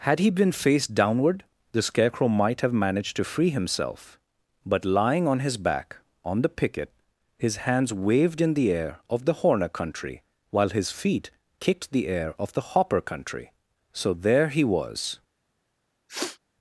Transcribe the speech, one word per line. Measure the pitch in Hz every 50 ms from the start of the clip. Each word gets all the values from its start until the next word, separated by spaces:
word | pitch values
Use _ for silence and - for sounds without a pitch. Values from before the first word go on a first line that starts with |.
Had | - 139 151
he | - 185 220
been | 180 180 202 185
face | 165 - - 143 139 147 135
downward | - 107 110 104 104 113 123 135 165 185 190 - _ _ _ _ _ -
the | 113 104
Scarecrow | - - - 113 120 - - 139
might | 120 110 104 101 110 123 -
have | - 123 120
managed | 110 98 95 95 101 104 - -
to | -
free | 95 - - - 165 185
himself, | 143 127 90 82 - - 73 60 57 - - - - _ _ _ _ _ _ _ _ _ _
but | 95 98 92 -
lying | 95 95 98 104 117 143 175 175
on | 147 135 127
his | 139 143 123
back | 107 87 87 76 69 - _ - - _ _ _ _ _
on | 85 92 110
the | 139 165 -
picket | - 135 110 - - 73 - _ _ _ _ _ _ _ _ _
his | _ - 117 104 101 -
hands | 127 123 127 135 117
waved | 110 95 95 101 113 131 160 180 160 156
in | 165 160 156
the | 147 131 101
air | 87 82 80 73 73 - _ -
of | 117 120 127
the | 156 160
Horner | - - 175 131 101 87
Country | 82 - - 85 80 - - - 69 62 - _ _ _ _ _ _
while | - 101 101 95
his | 98 107 92 -
feet | - - - 202 175 104 - - _ _ _ _ _ _
kicked | - - 190 - - -
the | - 127 98
air | - 92 87 80 80 - -
of | 101 - -
the | 143 - - -
Hopper | 185 185 - 107 90
Country; | - - 85 71 - - - 62 60 - _ _ _ _ _ _ _ _
so | _ - - 104 90
there | 85 90 104 120 139 160
he | 156 135 165 147
was. | 117 95 80 67 57 53 55 - - - - _ _ _ _ _ _ _ _ _ _ _ _ _ _ _ _ _ _ - - - - - _ _ _ _ _